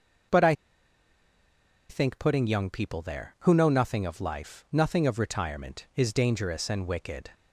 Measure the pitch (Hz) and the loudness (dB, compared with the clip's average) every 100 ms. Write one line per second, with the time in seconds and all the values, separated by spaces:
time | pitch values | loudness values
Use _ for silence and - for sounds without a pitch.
0 | _ _ _ 180 170 151 _ _ _ _ | _ _ _ 4 6 2 _ _ _ _
1 | _ _ _ _ _ _ _ _ _ - | _ _ _ _ _ _ _ _ _ -2
2 | 135 - 156 143 117 104 98 - 104 82 | -2 0 0 0 0 0 -2 -4 -6 -6
3 | 85 71 - _ 180 165 160 135 120 110 | -8 -10 -12 _ 4 6 4 2 0 -2
4 | 90 - 87 76 73 - _ 147 156 180 | -6 -6 -8 -8 -12 -18 _ 0 0 2
5 | 143 110 107 - 82 76 - - - - | 0 0 -4 -2 -4 -6 -12 -14 -10 -2
6 | 120 120 123 107 95 80 - 104 90 85 | 0 2 0 0 -4 -4 -4 -4 -4 -6
7 | - 71 - _ _ | -6 -12 -14 _ _